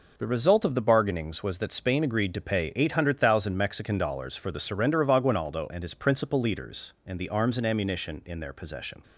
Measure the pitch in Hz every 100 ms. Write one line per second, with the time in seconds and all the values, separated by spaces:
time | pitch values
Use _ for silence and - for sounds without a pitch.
0 | _ _ 113 120 135 214 180 127 110 110
1 | 101 90 78 78 104 87 107 - 127 135
2 | 156 113 98 90 - 98 78 110 151 165
3 | 143 139 120 110 101 92 101 - 107 101
4 | 80 67 65 - 95 73 - 98 123 160
5 | 139 131 131 101 76 80 76 87 87 -
6 | 139 139 - 143 117 92 58 - - _
7 | - 90 90 104 117 120 113 110 98 90
8 | - 76 85 85 73 - 82 69 - -
9 | -